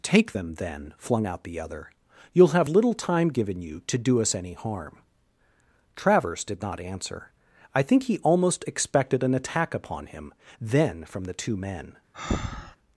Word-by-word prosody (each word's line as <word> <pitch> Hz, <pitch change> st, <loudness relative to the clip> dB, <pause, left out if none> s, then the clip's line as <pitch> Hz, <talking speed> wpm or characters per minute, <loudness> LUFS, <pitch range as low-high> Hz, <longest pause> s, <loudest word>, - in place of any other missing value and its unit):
"'Take 210 Hz, +4 st, +4 dB
them, 85 Hz, -3 st, -7 dB
then!' 75 Hz, -3 st, -9 dB
flung 115 Hz, -3 st, -1 dB
out 90 Hz, -3 st, -7 dB
the 85 Hz, -3 st, -10 dB
other. 80 Hz, -, -11 dB, 0.4 s
'You'll 180 Hz, +1 st, +10 dB
have 170 Hz, -3 st, +3 dB
little 220 Hz, +8 st, +5 dB
time 170 Hz, -4 st, +1 dB
given 100 Hz, -, -3 dB
you 80 Hz, -3 st, -11 dB
to 130 Hz, -, 0 dB
do 120 Hz, -1 st, +3 dB
us 105 Hz, -, +2 dB
any 90 Hz, -1 st, -9 dB
harm!' 105 Hz, 0 st, -9 dB, 1.0 s
"Travers -, -, +2 dB
did -, -, -9 dB
not 85 Hz, -, -6 dB
answer. 90 Hz, +1 st, -9 dB, 0.4 s
I 135 Hz, -, +4 dB
think 260 Hz, -, +4 dB
he 225 Hz, -9 st, -1 dB
almost 180 Hz, +3 st, +3 dB
expected 135 Hz, -2 st, +1 dB
an 130 Hz, 0 st, +3 dB
attack 160 Hz, +5 st, -2 dB
upon -, -, -8 dB
him 75 Hz, -2 st, -16 dB, 0.3 s
then 120 Hz, -, +1 dB
from 95 Hz, +4 st, -10 dB
the 90 Hz, 0 st, -8 dB
two 115 Hz, -, -4 dB
men. 95 Hz, -7 st, -10 dB
115 Hz, 165 wpm, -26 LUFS, -, 1.0 s, You'll